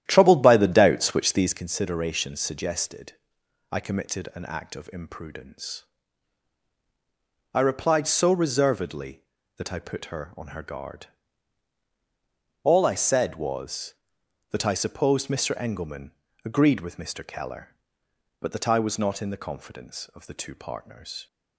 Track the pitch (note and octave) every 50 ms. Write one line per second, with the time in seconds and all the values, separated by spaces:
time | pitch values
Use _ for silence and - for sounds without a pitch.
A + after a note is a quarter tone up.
0 | _ - - F#3+ F#3+ F3 F#3 C#3 B2 B2+ A#2+ G#2+ G2+ F2+ E2+ A2 G#2 F2+ C2+ -
1 | - - - - - - - G2+ F#2 F2 - - F2+ F2 - - G2+ F2 F2 E2
2 | E2 E2 D#2 - - C#2+ C#2+ - - - D#2 C#2+ E2+ F2 E2+ - - - - -
3 | C2 - - _ _ _ _ _ _ _ _ _ _ _ - F#2+ - - G2 G2
4 | - - - G2 F2 - - F2+ E2+ C2+ D#2+ D#2 - - - C#2 - - - F2
5 | E2+ - - - E2+ D#2 D2 - C2 C2+ - - - - - - _ _ _ _
6 | _ _ _ _ _ _ _ _ _ _ _ _ _ _ _ _ _ _ _ _
7 | _ _ _ _ _ _ _ _ _ _ - B2 C3+ C3+ C3 - - E3 D#3 D#3
8 | D3 - - - E3+ F3+ F#3+ F3 E3+ C#3+ B2 C3+ C#3+ C#3 B2+ G#2 F2+ D2+ - D2
9 | C#2 C2+ C#2 _ _ _ _ _ _ _ _ - F#2+ - F#2 E2+ - - - F2+
10 | - - - D#2 D2 - - - D#2 D2 D2 D#2+ D#2 - D2 C2+ C2+ C#2 C#2 C#2+
11 | - _ _ _ _ _ _ _ _ _ _ _ _ _ _ _ _ _ _ _
12 | _ _ _ _ _ _ _ _ _ _ _ _ _ C#3+ E3 F#3 F3+ C3+ G2 -
13 | - - C3+ B2+ A#2 E2+ D2 D2+ D2+ C#2 C2+ C2 C2+ - - - - - _ _
14 | _ _ _ _ _ _ _ _ _ _ - - - A2 G2 - - D#3 - -
15 | D3 C3+ C#3 C3 - - C#3+ C3 - - - - A#2+ A#2 G#2 F2 F2 D2+ D2 C#2
16 | C#2+ C#2+ _ _ _ _ _ _ _ A#2 A#2 C#3 D3 D3+ B2+ G#2 E2+ E2+ - -
17 | E2+ - - - - - - - C#2 B1+ B1+ B1 - _ _ _ _ _ _ _
18 | _ _ _ _ _ _ _ _ - E2 - - - A#2+ A2+ A#2 A2 A2 - -
19 | G#2+ G2+ G2 - G#2+ G2+ G2 - - - D2 - - - - C2 B1+ C2 - -
20 | - - _ - - - - - - - C#2 _ - - A#1+ G#1+ - - - -
21 | - - - - - _ _ _ _ _ _